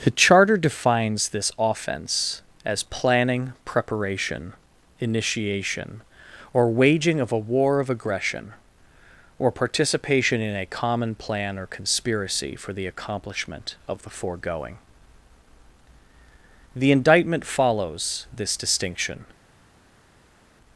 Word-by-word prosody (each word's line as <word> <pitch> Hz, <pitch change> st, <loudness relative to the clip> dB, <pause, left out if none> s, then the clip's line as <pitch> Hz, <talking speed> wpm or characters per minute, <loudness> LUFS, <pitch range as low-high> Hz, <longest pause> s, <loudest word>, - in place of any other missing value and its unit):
The -, -, +4 dB
Charter 200 Hz, +4 st, +8 dB
defines 115 Hz, -, +1 dB
this 105 Hz, -2 st, -1 dB
offense 110 Hz, -1 st, -1 dB, 0.2 s
as -, -, -1 dB
planning, 125 Hz, 0 st, +1 dB
preparation, 105 Hz, -5 st, -3 dB, 0.5 s
initiation, 105 Hz, -4 st, -3 dB, 0.6 s
or 120 Hz, -2 st, +4 dB
waging 150 Hz, +6 st, +4 dB
of 125 Hz, -, -3 dB
a 115 Hz, -, +1 dB
war 135 Hz, +6 st, +1 dB
of 135 Hz, -1 st, -2 dB
aggression 120 Hz, -4 st, -4 dB, 0.8 s
"or -, -, +2 dB
participation 135 Hz, -5 st, +1 dB
in 105 Hz, -2 st, -4 dB
a 95 Hz, -1 st, -4 dB
Common 120 Hz, +3 st, -3 dB
Plan 100 Hz, -2 st, -6 dB
or 95 Hz, -, -10 dB
Conspiracy 100 Hz, +1 st, -2 dB
for 100 Hz, -, -10 dB
the 95 Hz, 0 st, -7 dB
accomplishment... 90 Hz, -, -8 dB
of -, -, -8 dB
the -, -, -17 dB
foregoing". 90 Hz, 0 st, -8 dB, 2.0 s
The 135 Hz, +2 st, +4 dB
Indictment 160 Hz, +4 st, +5 dB
follows 120 Hz, -6 st, -1 dB
this -, -, -2 dB
distinction. 90 Hz, -3 st, -1 dB
120 Hz, 100 wpm, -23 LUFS, 105-135 Hz, 2.0 s, Charter